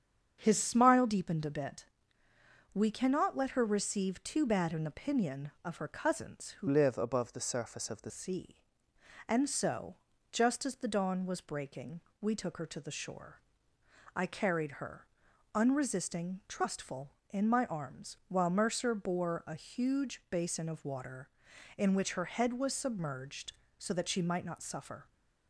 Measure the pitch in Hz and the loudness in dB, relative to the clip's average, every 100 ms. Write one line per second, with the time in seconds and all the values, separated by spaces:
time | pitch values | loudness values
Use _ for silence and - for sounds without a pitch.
0 | _ _ _ _ 220 202 - 233 254 254 | _ _ _ _ 4 4 2 8 8 8
1 | 247 208 175 160 151 147 139 - - _ | 6 2 0 -2 -2 -4 -6 -8 -20 _
2 | _ _ _ _ - - _ 196 214 - | _ _ _ _ -20 -20 _ 2 2 4
3 | 262 285 392 262 269 269 226 208 - 208 | 2 4 2 0 0 2 2 2 0 0
4 | 190 180 - 311 269 196 165 160 156 - | -2 -2 -4 0 2 2 2 -2 -4 -6
5 | - 285 170 135 147 _ - - 151 - | -2 0 0 -2 -10 _ -10 -8 -10 0
6 | 302 - - - - - 165 143 139 - | 0 0 -6 -12 -16 -4 4 6 6 4
7 | 120 127 117 131 - 127 113 - - 110 | 0 2 0 -4 -2 -2 -4 -8 -8 -8
8 | 110 - - 185 - - _ _ _ _ | -8 -10 -6 -6 -8 -20 _ _ _ _
9 | - - - 233 285 - 180 120 87 - | -20 -16 0 2 2 0 0 0 -8 -14
10 | _ _ _ - 233 240 269 - 240 208 | _ _ _ 4 4 4 -6 -4 -2 0
11 | 190 185 185 180 - 147 139 - - 170 | 2 0 -2 -4 -4 -6 -6 -10 -12 -12
12 | _ _ 208 220 180 - 160 165 143 - | _ _ -2 -2 -4 -6 -8 -8 -8 -8
13 | - - - - _ _ _ _ _ - | -8 -10 -16 -20 _ _ _ _ _ -20
14 | - - 185 - 208 170 151 135 143 - | -8 -4 -4 0 2 2 -2 -6 -10 -12
15 | - _ _ _ _ - 240 277 269 185 | -20 _ _ _ _ 2 4 4 2 -2
16 | - 175 175 185 - - 370 - - 131 | -4 -6 -6 -8 -12 -4 -4 -4 -10 -10
17 | 143 _ _ 196 214 240 247 156 131 - | -10 _ _ 0 4 4 2 -4 -6 -12
18 | - - _ 185 175 185 220 - 247 220 | -16 -16 _ 2 4 4 2 2 0 -2
19 | 190 180 175 170 - 156 - - 247 277 | -2 0 0 -2 -6 -12 -10 -2 0 0
20 | 262 - _ 175 170 - 160 160 143 135 | -2 -8 _ -2 -2 -4 -4 -6 -6 -8
21 | 131 131 135 _ - - - - 202 190 | -8 -14 -16 _ -20 -20 -18 0 2 4
22 | 185 - 170 - 240 240 269 - 269 214 | 0 -2 -4 2 0 2 -2 0 -4 -2
23 | 156 131 135 - - - _ _ - 175 | -4 -6 -10 -12 -12 -16 _ _ -2 -2
24 | 262 190 170 175 175 - - - - 120 | 0 0 0 -2 -4 -10 -8 -10 -10 -14
25 | - _ _ _ | -16 _ _ _